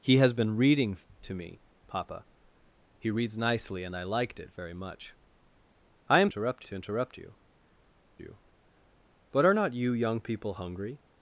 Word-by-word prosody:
"He 130 -1 +7
has 130 -2 +7
been 110 -2 0
reading 130 -6 +5 0.2
to 95 - -9
me, 85 -7 -12 0.2
papa. - - -8 0.7
He 110 - -3
reads 110 0 -2
nicely 115 -5 -1
and 90 0 -8
I 90 - -6
liked 115 +5 -2
it - - -14
very 85 -1 -11
much." 90 +1 -12 0.9
"I - - +9
am 200 +1 +6
interrupt 125 - -2
to 100 - -10
interrupt 105 +7 -4
you - - -18 0.8
you, - - -17 0.9
but 140 +6 +5
are 190 - +9
not 205 - +1
you 125 0 0
young 115 -1 0
people 105 -4 -6
hungry?" 100 +9 -9
115 Hz, 160 wpm, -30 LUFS, 95-125 Hz, 0.9 s, I